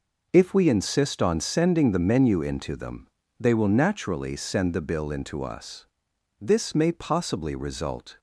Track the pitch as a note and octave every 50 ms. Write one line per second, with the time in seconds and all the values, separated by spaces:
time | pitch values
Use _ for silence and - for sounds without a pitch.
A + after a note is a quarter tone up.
0 | _ _ _ _ _ _ - F3 F#3 - - G3 F3+ D#3+ A#2+ G2 - - - C#3+
1 | C#3 C#3 - - A2+ F2+ E2 D#2+ - - - E3+ E3+ F3+ F3 E3 D3+ A#2+ F#2 F2+
2 | E2+ F#2+ A#2 C3 C3+ A#2+ G2+ E2 C#2+ D2 C#2+ - - - D2 B1 B1 B1 A#1+ A#1
3 | A1 _ _ _ _ _ _ _ A#2 B2 A#2 A2 A2 G2+ G2+ A#2+ D3+ G3 G#3 -
4 | - G#2+ F2+ C#2 C2+ C2+ C#2 C#2 - - - G#2+ F#2 F2+ E2+ F#2+ D2+ D2 E2 D#2
5 | D2+ D2 D2 C#2 C#2+ - - D2 C2+ B1 A1+ - - - - - _ _ _ _
6 | _ _ _ _ _ _ _ _ G#2 G#2 G3+ A#3 - - - D3+ D#3 E3+ E3 _
7 | - - D3 E3+ E3+ - - F#2 D2+ D#2 C#2 C2 C#2 C#2+ C2+ - D#2+ C#2+ B1+ A#1+
8 | - - - _